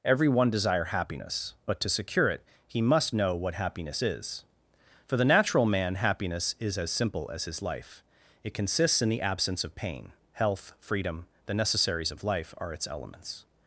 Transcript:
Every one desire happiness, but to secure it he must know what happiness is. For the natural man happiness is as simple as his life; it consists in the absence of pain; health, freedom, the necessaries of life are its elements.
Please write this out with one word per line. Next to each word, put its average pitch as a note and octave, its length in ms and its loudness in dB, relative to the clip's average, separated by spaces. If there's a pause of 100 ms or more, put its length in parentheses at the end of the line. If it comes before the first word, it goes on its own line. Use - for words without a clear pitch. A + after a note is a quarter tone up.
Every C3 240 4
one B2 220 6
desire G2 360 2
happiness, - 680 -4 (120)
but G2+ 160 -2
to G#2 80 -2
secure A2+ 400 0
it D#2 140 -4 (240)
he - 140 -2
must C#3 320 4
know G2 240 2
what F2 200 -4
happiness F2 460 -4
is. D#2+ 420 -4 (640)
For C3 80 0
the B2 80 4
natural D3+ 420 6
man F#2+ 300 2
happiness F#2+ 640 -2
is G2+ 180 -2
as E2+ 140 -4
simple F#2+ 400 -2
as - 140 -6
his E2+ 160 -8
life; D#2+ 420 -8 (400)
it G#2+ 100 -6
consists D3 480 0
in A2+ 60 2
the A2+ 140 0
absence F#2+ 420 -2
of E2 100 -8
pain; D2 380 -8 (220)
health, G#2 460 -2
freedom, F2 460 -4 (200)
the G#2 80 -4
necessaries F#2+ 580 0
of D2 120 -12
life F#2+ 340 -2
are F2 140 -8
its D#2 140 -8
elements. C#2+ 600 -12 (200)